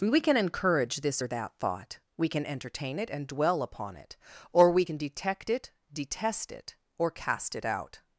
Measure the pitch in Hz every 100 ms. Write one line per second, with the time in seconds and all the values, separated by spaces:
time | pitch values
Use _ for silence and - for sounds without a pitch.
0 | 208 294 320 262 185 - 190 160 123 -
1 | 147 135 123 120 104 _ 104 92 - -
2 | _ - 160 151 143 135 123 - 135 151
3 | - 143 139 135 156 175 123 - 104 85
4 | - - - - - 175 175 175 170 151
5 | 147 - 190 190 - 254 - _ _ 147
6 | 139 - 220 208 - - - - _ -
7 | 165 - - 110 - 113 113 101 80 -
8 | _